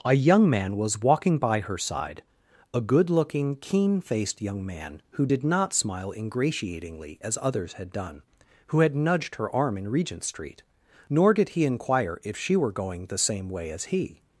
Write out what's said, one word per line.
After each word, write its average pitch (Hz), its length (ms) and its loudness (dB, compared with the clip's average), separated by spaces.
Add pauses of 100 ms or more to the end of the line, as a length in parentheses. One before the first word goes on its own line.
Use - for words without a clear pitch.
A 127 120 6
young 175 340 6
man 101 280 2
was 107 240 -2
walking 151 360 4
by 117 220 2
her 98 180 -4
side, 73 460 -6 (500)
a 123 80 0
good 147 300 2
looking, 147 460 0
keen 196 440 0
faced 110 400 -4
young 98 240 -4
man 78 460 -10
who 139 160 0
did 135 180 0
not 180 300 0
smile 95 400 -4
ingratiatingly 87 1040 -4
as 110 220 -6
others 127 320 -2
had 92 180 -10
done 85 300 -8 (460)
who 156 120 2
had 160 160 4
nudged 156 400 0
her 107 180 -4
arm 123 260 2
in 98 100 -6
Regent 139 340 -2
Street, - 380 -10 (480)
nor 180 240 6
did 202 180 2
he 165 140 2
inquire 123 600 0
if 107 120 -6
she 190 200 0
were 131 160 2
going 92 340 -6
the 95 120 -6
same 95 300 -2
way 85 220 -6
as 78 140 -8
he. - 360 -4 (200)